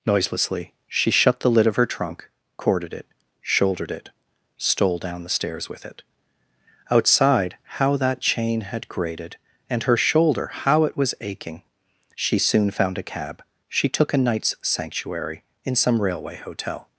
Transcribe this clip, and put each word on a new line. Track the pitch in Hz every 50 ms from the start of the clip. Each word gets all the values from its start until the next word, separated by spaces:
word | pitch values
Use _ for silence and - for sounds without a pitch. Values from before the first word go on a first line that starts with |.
| _
Noiselessly, | 110 101 101 92 - 92 90 - - 95 90 87 - _ _ _
she | _ - - - 127
shut | 120 - - 131 120 _
the | - 127
lid | 117 113 107
of | 113 101
her | - 120
trunk, | - - - 90 85 85 - - _ _ _ _ _ _
corded | - - - 95 90 87 82 85
it, | 85 - _ _ _ _ _ _ _
shouldered | - - - - 101 98 92 87 85 80
it, | 82 80 _ - _ _ _ _ _ _ _ _ _
stole | _ - - - - 104 92 90
down | 85 - 90 87 87 85
the | 85
stairs | - - - 85 82 80 - -
with | - - -
it. | - - - _ _ _ _ _ _ _ _ _ _ _ _ _ _ _ _ _ -
Outside | 123 120 - - - - 135 139 139 110 95 92 - _
how | _ - - - 135 139 143
that | 135 139 131 131 -
chain | - - - 120 113 113 117 113
had | 104 95 - 113 -
grated! | _ - 101 87 82 82 82 82 85 - _ _ _ _ _ _ _
and | 127 117 -
her | - 120
shoulder, | 117 - - - 160 170 160 127 - 71
how | - - - - 139 147 160 156
it | 147 -
was | 147 139 123 - _
aching! | - 104 98 _ - 85 80 87 _ _ _ _ _ _ _ _ _ _ _
she | - - - - 98
soon | - - - 110 104 101
found | - - 101 92 92
a | - 90
cab. | - - 92 76 73 - - - _ _ _ _
She | _ - - -
took | 131 - - 156 - -
a |
night's | 135 127 123 113 107 - - - _ -
sanctuary | - - - 80 - - - - 92 90 82 80 80 78 - _ _ _ _ _
in | 135 127
some | - - 127 117 113
railway | 104 95 87 80 76 78 87
hotel. | - - 87 82 - - - 80 73 - _ _